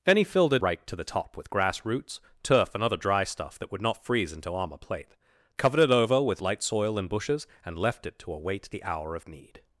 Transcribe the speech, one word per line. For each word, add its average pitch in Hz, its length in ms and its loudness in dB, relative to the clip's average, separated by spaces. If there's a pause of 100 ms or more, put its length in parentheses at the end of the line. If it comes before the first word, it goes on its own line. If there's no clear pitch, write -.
Then 190 120 6
he 214 60 4
filled 175 300 4
it 127 100 2
right 87 280 0
to - 80 -10
the 85 80 -8
top - 340 -6
with - 120 -16
grass 95 360 0
roots, 123 340 -4 (240)
turf, 117 320 4
and 104 80 -2
other 107 140 0
dry 98 260 2
stuff - 360 -8
that - 120 -10
would 95 100 -8
not 113 220 -2
freeze 101 300 -2
into 82 200 -8
armor 90 240 -4
plate, - 380 -10 (420)
covered 135 220 2
it 147 120 6
over 123 300 4
with 101 220 -2
light 98 220 -2
soil 107 360 -2
and 95 100 -4
bushes, 147 380 -4 (180)
and 82 140 -10
left 110 280 -2
it 80 140 -12
to - 120 -10
await 87 380 -6
the - 120 -10
hour 80 320 -6
of 82 140 -12
need. 76 320 -20 (200)